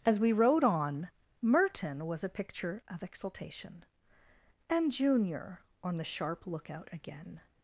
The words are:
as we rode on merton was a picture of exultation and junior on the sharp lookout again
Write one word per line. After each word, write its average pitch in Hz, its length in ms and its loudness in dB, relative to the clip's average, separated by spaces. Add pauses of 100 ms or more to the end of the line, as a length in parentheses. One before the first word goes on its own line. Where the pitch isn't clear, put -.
as 214 160 4
we 226 120 4
rode 247 320 6
on 151 460 0 (320)
merton 220 640 2
was 165 180 -4
a 190 60 -4
picture 190 600 -8
of 175 140 -8
exultation - 800 -12 (840)
and 330 200 2
junior 226 720 0 (240)
on 180 120 -4
the 160 80 -4
sharp - 420 -6
lookout 156 460 -10
again 165 500 -14 (220)